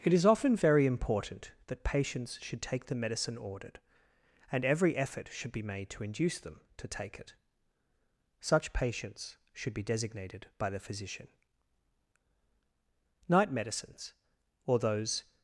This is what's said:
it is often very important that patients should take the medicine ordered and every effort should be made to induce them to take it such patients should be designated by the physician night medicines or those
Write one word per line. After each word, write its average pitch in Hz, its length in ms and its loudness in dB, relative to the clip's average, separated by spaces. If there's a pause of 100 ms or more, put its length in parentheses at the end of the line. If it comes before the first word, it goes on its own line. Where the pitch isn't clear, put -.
it 175 100 6
is 175 120 6
often 226 300 6
very 151 320 6
important 113 640 -2 (160)
that - 160 -8
patients 131 580 -2
should - 200 -8
take - 260 -4
the - 80 -2
medicine 117 420 -4
ordered 98 420 -10 (720)
and 131 140 0
every 156 320 4
effort - 320 -4
should - 220 -8
be 113 100 -6
made 98 300 -6
to - 140 -8
induce 147 360 -2
them 80 220 -14 (160)
to - 100 -10
take - 320 -8
it - 140 -18 (1040)
such - 320 2
patients - 640 -4 (160)
should - 220 -6
be 107 100 -4
designated 107 640 -4 (100)
by 101 120 -2
the 98 100 -4
physician - 480 -10 (2000)
night 180 240 6
medicines - 600 -6 (520)
or 123 140 4
those 110 460 0 (180)